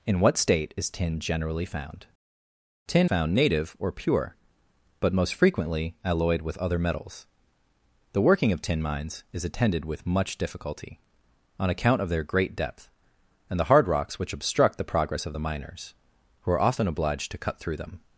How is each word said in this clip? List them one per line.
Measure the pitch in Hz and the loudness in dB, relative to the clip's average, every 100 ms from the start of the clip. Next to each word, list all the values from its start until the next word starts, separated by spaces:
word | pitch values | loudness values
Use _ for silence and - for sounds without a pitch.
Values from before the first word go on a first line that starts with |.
| - | 0
In | 92 | 4
what | 107 - | 4 4
state | - 85 76 | 2 2 0
is | - - | -6 -8
Tin | - 85 80 | -4 -2 -2
generally | - 80 80 80 | -2 -2 -2 -4
found? | 87 80 - - - _ _ _ _ _ _ _ - | -4 -6 -10 -14 -20 _ _ _ _ _ _ _ 0
Tin | 170 | 2
found | 180 90 80 | 4 4 4
native | 101 147 78 80 - | 4 4 4 0 -4
or | 95 | -6
pure, | - - 107 - - _ _ _ _ _ _ | -2 0 2 0 -10 _ _ _ _ _ _
but | 92 | 0
most | 92 87 | 2 0
frequently | - 185 185 82 80 82 - | 4 2 2 -4 -2 -4 -4
alloyed | 95 82 85 82 | -2 2 2 0
with | 80 - | -2 -4
other | 87 85 | -2 0
metals: | 85 76 - - - _ _ _ _ _ _ _ _ | 0 -2 -8 -18 -20 _ _ _ _ _ _ _ _
the | 101 | 2
working | 120 147 117 | 4 4 2
of | 85 | 0
tin | - 80 | -2 -2
mines | 78 73 78 - _ | -2 -4 -6 -10 _
is | 90 | -8
attended | 87 - 117 85 | -8 0 0 0
with | 78 76 | -4 -6
much | - 92 95 - | 0 0 0 -4
difficulty, | 87 - 76 76 - 69 _ _ _ _ _ - | -6 -6 -8 -8 -12 -18 _ _ _ _ _ -4
on | 95 | -2
account | - 117 123 | 2 2 2
of | 92 | 2
their | 82 | -2
great | 76 92 95 - | 2 2 2 -2
depth, | 69 - - _ _ _ _ _ _ | -6 -8 -20 _ _ _ _ _ _
and | 90 | -2
the | 82 | 6
hard | 143 101 | 6 6
rocks | 76 73 - | 0 -2 -6
which | 90 | -6
obstruct | 73 - - 127 - | -4 -4 2 2 2
the | - | -2
progress | 82 76 80 - | -2 0 -4 -6
of | |
the | 76 | -4
miners, | 78 76 67 92 - _ _ _ _ _ | -4 -4 -8 -14 -18 _ _ _ _ _
who | - | -2
are | 82 | 2
often | 104 - 101 | 2 2 -2
obliged | 78 76 73 - | 0 -2 -2 -6
to | - | -6
cut | - - | -8 -6
through | - 78 | -6 -6
them. | 78 90 _ | -8 -12 _